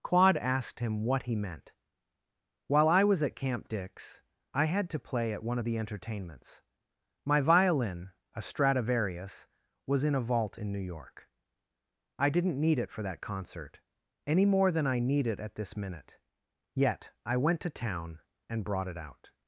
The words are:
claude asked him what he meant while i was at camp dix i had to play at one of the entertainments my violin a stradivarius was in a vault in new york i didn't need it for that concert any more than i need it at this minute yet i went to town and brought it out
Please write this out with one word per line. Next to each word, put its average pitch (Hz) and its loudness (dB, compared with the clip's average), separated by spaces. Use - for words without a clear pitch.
claude 185 4
asked 127 -2
him 110 -2
what 127 0
he 120 -2
meant 95 -6
while 151 4
i 185 6
was 202 4
at 143 0
camp 127 -2
dix - -8
i 143 2
had 180 -2
to - -4
play 117 -2
at 98 -6
one 120 -2
of 117 -2
the 113 0
entertainments 104 -8
my 147 4
violin 135 2
a 110 -6
stradivarius 113 -2
was 135 2
in 147 2
a 131 0
vault 117 -2
in 104 -4
new 101 -2
york 85 -8
i 143 4
didn't 165 0
need 156 4
it 104 -4
for 107 -6
that 95 -4
concert 90 -8
any 175 4
more 190 4
than 156 0
i 127 2
need 131 2
it 110 -2
at 107 -8
this 104 -6
minute 92 -8
yet 127 0
i 123 -2
went 156 2
to 165 -4
town 85 -6
and 113 -2
brought 95 -2
it 87 -6
out 78 -12